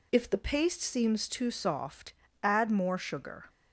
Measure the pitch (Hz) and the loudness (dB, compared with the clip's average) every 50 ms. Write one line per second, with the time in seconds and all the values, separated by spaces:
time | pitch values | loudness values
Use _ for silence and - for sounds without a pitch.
0 | _ _ - 240 - - - 196 - - - 294 311 349 - - - - - 247 | _ _ 2 2 4 2 -2 -2 0 -2 0 2 2 0 0 -2 -8 -4 0 0
1 | 233 226 220 208 - - - - 254 240 233 - - 190 151 131 127 143 - - | 2 2 2 0 -2 -6 -4 -4 -4 -4 -4 -2 -2 -2 -2 -2 -6 -8 -10 -14
2 | - - _ _ _ _ _ _ - 202 202 214 233 220 220 196 180 185 185 180 | -20 -20 _ _ _ _ _ _ 2 4 4 4 4 2 2 2 2 0 0 -2
3 | - - 165 139 - - - - - - _ _ _ _ | -4 -6 -8 -8 -8 -12 -14 -14 -18 -20 _ _ _ _